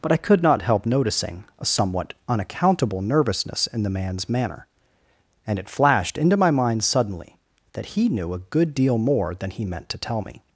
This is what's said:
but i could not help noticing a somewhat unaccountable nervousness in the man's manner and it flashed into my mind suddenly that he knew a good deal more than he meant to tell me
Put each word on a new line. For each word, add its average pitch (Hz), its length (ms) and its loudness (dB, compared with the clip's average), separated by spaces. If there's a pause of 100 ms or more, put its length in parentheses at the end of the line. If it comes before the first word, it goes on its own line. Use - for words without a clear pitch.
but 160 100 -2
i 160 60 2
could 196 240 4
not 147 220 4
help 107 220 2
noticing 110 580 0 (160)
a 131 60 -10
somewhat 90 480 0 (140)
unaccountable 117 720 0
nervousness 123 680 0
in 113 160 -2
the 101 60 0
man's 95 380 -4
manner 117 380 -4 (800)
and 104 140 0
it - 100 -10
flashed 131 480 2
into 175 180 4
my 190 140 4
mind 120 340 2
suddenly 101 540 -2 (360)
that 107 140 -8
he 226 220 0
knew 90 240 -2
a 90 60 -4
good 156 340 -2
deal 131 240 2
more 110 380 0
than 95 160 -6
he - 120 -6
meant 87 260 -6
to - 80 -10
tell 113 260 -4
me - 180 -14 (140)